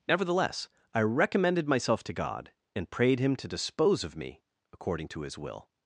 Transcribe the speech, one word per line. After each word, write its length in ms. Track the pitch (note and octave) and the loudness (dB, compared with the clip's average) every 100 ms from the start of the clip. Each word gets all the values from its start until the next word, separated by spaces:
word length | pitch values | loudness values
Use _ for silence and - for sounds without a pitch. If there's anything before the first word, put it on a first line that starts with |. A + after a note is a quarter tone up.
| - | 2
Nevertheless, 600 | F3 F3+ F3+ D#3+ - - _ _ | 0 2 2 0 -2 -14 _ _
I 80 | A2+ | 0
recommended 640 | A2 B2 G3+ G#3 F3+ F3 D3 | 2 2 2 4 4 2 2
myself 360 | C3 - A2 | 0 2 0
to 80 | - | -2
God 380 | F#2 E2 A1 - _ _ | -4 -4 -6 -12 _ _
and 140 | G#2 F2 | -8 -6
prayed 300 | - B2 C3 | 2 2 4
him 160 | C3+ C3+ | 2 0
to 100 | F#2+ | -4
dispose 560 | - - - F#3+ F#3+ | -6 -6 2 2 2
of 120 | E2+ | -2
me 260 | D#2 C2 - _ _ _ | -8 -10 -12 _ _ _
according 340 | - - E2 D#2 | -8 -6 -4 -6
to 120 | E2 | -8
his 160 | C#2+ D2+ | -10 -10
will. 320 | C#2 G#1 - _ | -10 -12 -16 _